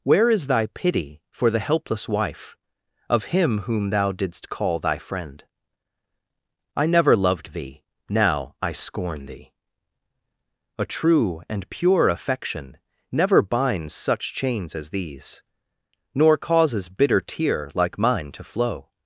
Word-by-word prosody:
Where 230 +4 +5
is 205 - +2
thy 120 -5 +3
pity 80 - -3
for 120 -2 +1
the 115 - +1
helpless 130 -4 -2
wife 105 -2 -3 0.5
of 115 -4 +2
him 170 - +1
whom 105 -2 -2
thou 100 -1 +1
didst 90 -2 -6
call 85 -1 -2
thy - - 0
friend? 75 -6 -9 1.3
I 150 - +2
never 170 -2 +6
loved 95 -5 0
thee, 70 -6 -9 0.3
now - - +1
I - - -1
scorn 75 -6 -4
thee. - - -15 1.3
A - - 0
true 115 - +2
and 100 -4 -6
pure 180 +1 +3
affection 85 - -4 0.3
never - - +5
binds 110 - -1
such - - 0
chains 115 -11 -2
as 75 -2 -6
these, 80 -8 -3 0.7
nor 155 +2 +6
causes 150 - +2
bitter 140 +10 +3
tear 75 - -2
like 90 0 0
mine 105 - +1
to - - -12
flow. 115 - -3
105 Hz, 135 wpm, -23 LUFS, 85-135 Hz, 1.3 s, never